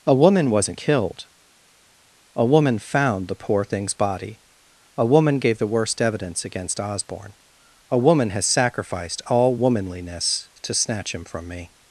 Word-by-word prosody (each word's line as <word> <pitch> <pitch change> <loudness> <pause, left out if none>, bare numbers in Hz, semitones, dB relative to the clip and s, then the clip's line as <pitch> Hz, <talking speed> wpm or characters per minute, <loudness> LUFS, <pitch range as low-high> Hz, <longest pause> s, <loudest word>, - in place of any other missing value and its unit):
A 140 - +6
woman 170 0 +6
wasn't 100 -5 0
killed, - - -1 1.1
a 115 - +2
woman 140 -4 +4
found 110 -6 -1
the 95 - -6
poor 100 -2 -1
thing's 100 0 -4
body, 105 +2 -4 0.6
a - - +1
woman 145 +3 +4
gave 115 -4 +1
the 110 - -1
worst 110 0 -1
evidence 105 -7 -2
against 90 -1 -6
Osborne, 100 0 -7 0.6
a 130 - +2
woman 135 -3 +4
has 100 -2 -2
sacrificed 95 - -1
all 125 0 +3
womanliness 95 -8 -2
to - - -5
snatch - - -1
him - - -10
from 85 +1 -12
me. 85 -1 -13
110 Hz, 150 wpm, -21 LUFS, 95-125 Hz, 1.1 s, A